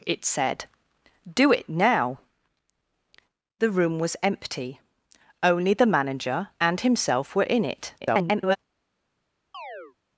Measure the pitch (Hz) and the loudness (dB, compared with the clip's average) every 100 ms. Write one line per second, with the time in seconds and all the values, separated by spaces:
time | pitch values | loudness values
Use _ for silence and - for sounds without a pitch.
0 | - 170 - - 131 - - _ _ _ | -6 -6 -4 -2 -4 -4 -12 _ _ _
1 | _ _ 185 165 277 - - 160 220 202 | _ _ -8 2 4 4 0 0 2 2
2 | 123 131 _ _ _ _ _ _ _ _ | -2 -6 _ _ _ _ _ _ _ _
3 | _ _ _ _ _ _ 226 185 170 160 | _ _ _ _ _ _ 0 2 2 0
4 | 165 - 196 190 - - 127 135 _ _ | -4 -2 -4 -4 -8 -8 -10 -12 _ _
5 | _ _ _ _ 180 175 180 202 240 156 | _ _ _ _ 2 2 2 4 4 4
6 | 139 135 131 139 196 _ 170 175 254 240 | 0 -4 -4 -4 -6 _ 0 2 0 2
7 | - 127 143 196 - 240 151 - - - | 2 0 0 -2 0 0 0 -4 -12 -8
8 | - 214 170 208 190 190 _ _ _ _ | 0 0 0 -2 0 -2 _ _ _ _
9 | _ _ _ _ _ - 294 226 151 123 | _ _ _ _ _ -16 -14 -14 -16 _
10 | _ | _